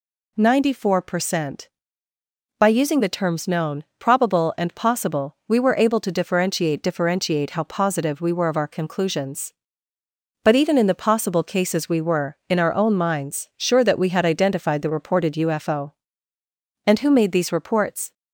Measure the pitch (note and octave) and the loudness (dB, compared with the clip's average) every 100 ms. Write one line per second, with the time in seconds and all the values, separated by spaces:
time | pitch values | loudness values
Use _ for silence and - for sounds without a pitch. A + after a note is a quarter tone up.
0 | _ _ _ - A3 C4+ C#4 B3+ G#3 F#3+ | _ _ _ 2 4 4 2 0 0 0
1 | - F3 - E3+ C#3+ - - _ _ _ | 0 -6 -2 -4 -4 -10 -18 _ _ _
2 | _ _ _ _ _ _ G#3+ A3+ C#4+ D4+ | _ _ _ _ _ _ 4 4 2 2
3 | G3 - F#3 E3 - F3 D#3+ D3 - _ | 0 -2 -2 -2 -2 -2 -2 -6 -12 _
4 | - C4 A#3 F3+ E3 - E3+ - A3+ A#3+ | 0 2 4 2 0 -2 -6 -2 -2 0
5 | F3+ D3+ C#3 _ - A#3 B3+ - A3 A3+ | -4 -4 -6 _ -2 2 2 2 2 2
6 | - F3 E3+ F3+ F#3 - E3 D3+ F#3 - | -2 -4 0 0 0 0 -2 0 -4 -2
7 | E3+ F3+ - D3+ C#3+ - D#3 - G3 F#3 | -2 -2 -2 -2 -2 -4 -6 -2 -2 0
8 | D#3 C#3+ E3+ E3+ E3+ D#3 D3 - D#3 - | -4 -2 -2 0 -2 -2 -4 -6 -8 -4
9 | F#3+ D#3+ C3+ C#3 - _ _ _ _ _ | -4 -4 -6 -10 -12 _ _ _ _ _
10 | _ _ _ _ A3 B3 D4+ C#4+ G3+ F3 | _ _ _ _ 4 4 4 4 2 2
11 | - A3 - E3+ D#3+ F#3+ F3+ E3+ - E3 | 0 0 0 -2 -2 -4 -2 -4 -2 -4
12 | D#3+ D#3+ C#3 - _ F3+ E3 - A3 G3 | 0 -2 -2 -10 _ -2 0 2 0 2
13 | E3+ D#3 C#3 - - _ - B3 A3 - | 0 -4 -6 -10 -14 _ 0 2 2 2
14 | F#3 F3+ E3+ D#3+ F#3+ F#3 - D3 D3+ D#3 | 0 2 0 2 0 0 -2 -2 -2 -6
15 | - F#3 E3 D#3 D#3+ D3+ - D3 C#3+ _ | -2 0 0 -2 -2 -2 -4 -6 -6 _
16 | _ _ _ _ _ _ _ _ - G#3+ | _ _ _ _ _ _ _ _ 0 2
17 | C#4+ C4+ G#3 F3+ E3+ E3+ - A3 G3 - | 4 4 4 0 0 -4 -2 -2 -2 -6
18 | - _ _ | -12 _ _